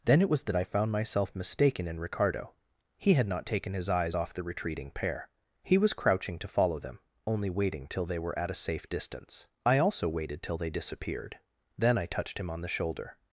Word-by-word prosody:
Then 155 - +8
it 195 - +3
was 150 -3 +2
that 105 - -2
I 90 - +3
found 105 +3 0
myself 105 -2 +1
mistaken 95 +1 +3
in 80 0 -6
Ricardo. 85 +1 -1 0.4
He 195 - +5
had 125 -6 +4
not 90 -2 -3
taken 100 -3 -2
his 95 0 -2
eyes 90 -2 +1
off 85 0 -2
the 90 - -4
retreating 85 -5 -6
pair. - - -4 0.3
He 185 - +5
was 215 +2 +5
crouching 90 -2 +1
to - - -6
follow - - +2
them, - - -11 0.3
only 105 -3 0
waiting 90 -7 -1
till 90 +4 -3
they 85 -1 -3
were 85 +1 -4
at - - -1
a - - +3
safe - - -2
distance. - - -5 0.2
I 125 +2 +6
also 195 +7 +3
waited 80 -2 -5
till 85 - -3
they 85 -1 -3
disappeared - - -4 0.4
then 120 +1 +5
I 85 - -2
touched 85 - -4
him 90 - -4
on 85 +1 -6
the 90 - -5
shoulder. 80 -1 -3
90 Hz, 215 wpm, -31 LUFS, 85-110 Hz, 0.4 s, Then